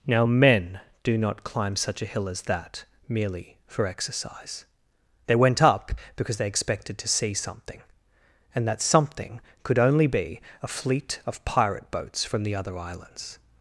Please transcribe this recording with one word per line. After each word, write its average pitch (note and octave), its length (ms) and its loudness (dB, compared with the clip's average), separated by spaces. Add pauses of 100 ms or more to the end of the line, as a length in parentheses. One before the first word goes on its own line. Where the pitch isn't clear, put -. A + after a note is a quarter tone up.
Now, A#2 180 4
men A#2 560 4 (240)
do A2+ 140 2
not G#2 260 0
climb G2+ 320 -4
such - 260 -4
a G#2 60 -6
hill G2 220 -4
as F2+ 140 -10
that - 420 -6 (220)
merely G2+ 500 -4 (100)
for - 180 -2
exercise. - 760 -10 (640)
They A#2 100 4
went B2+ 260 6
up A#2+ 300 4 (240)
because A2+ 220 -4
they G#2+ 100 -2
expected G#2 500 -4
to - 100 -8
see G#2 260 -2
something, - 480 -10 (720)
and A#2 120 0
that A2 140 -2
something C#3+ 600 0 (200)
could A#2+ 160 2
only C#3+ 300 6
be F#2 340 -2 (200)
a - 60 -8
fleet - 580 -4
of - 200 -8
pirate - 460 0
boats - 340 -6
from G#2+ 180 -2
the G#2 120 -2
other F#2+ 220 -6
islands. - 600 -12 (220)